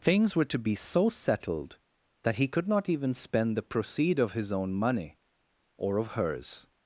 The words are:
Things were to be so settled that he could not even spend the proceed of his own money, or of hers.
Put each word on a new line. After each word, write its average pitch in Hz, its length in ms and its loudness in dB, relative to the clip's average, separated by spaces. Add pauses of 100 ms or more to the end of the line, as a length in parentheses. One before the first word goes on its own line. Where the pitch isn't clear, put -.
Things 202 340 4
were 160 100 4
to - 120 -4
be 113 160 0
so 180 360 2
settled 85 680 -2 (460)
that 110 140 0
he 135 100 2
could 170 200 -2
not 208 220 0
even 139 240 0
spend 113 420 0
the 107 60 -2
proceed 147 560 0
of 113 160 2
his 104 180 -4
own 95 220 -2
money, 101 460 -2 (580)
or 98 220 0
of 110 140 -4
hers. 78 520 -4 (200)